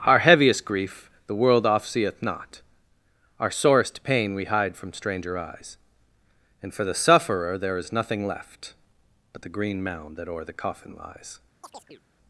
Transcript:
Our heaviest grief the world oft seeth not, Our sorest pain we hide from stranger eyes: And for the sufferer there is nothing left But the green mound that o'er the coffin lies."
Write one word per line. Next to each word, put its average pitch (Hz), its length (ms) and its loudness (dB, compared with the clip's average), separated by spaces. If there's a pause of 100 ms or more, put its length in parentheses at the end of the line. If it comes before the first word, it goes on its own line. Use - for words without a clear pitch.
Our 127 140 6
heaviest 143 480 6
grief 98 460 -6 (160)
the 104 80 -6
world 120 280 4
oft 107 240 2
seeth 104 360 -4
not, - 380 -8 (800)
Our 110 120 -2
sorest 139 500 2
pain 113 320 0
we 98 120 -4
hide 101 300 0
from 95 180 -14
stranger 90 440 -6
eyes: 80 400 -12 (880)
And 98 100 -10
for 107 100 -6
the 95 120 -2
sufferer 95 640 4
there 95 180 -4
is 87 160 -8
nothing 110 320 -4
left - 480 -10 (580)
But - 120 -18
the 87 120 -14
green 101 280 -4
mound 78 340 -8
that 85 100 -10
o'er 85 160 -8
the 80 100 -14
coffin - 420 -8
lies." - 460 -18 (880)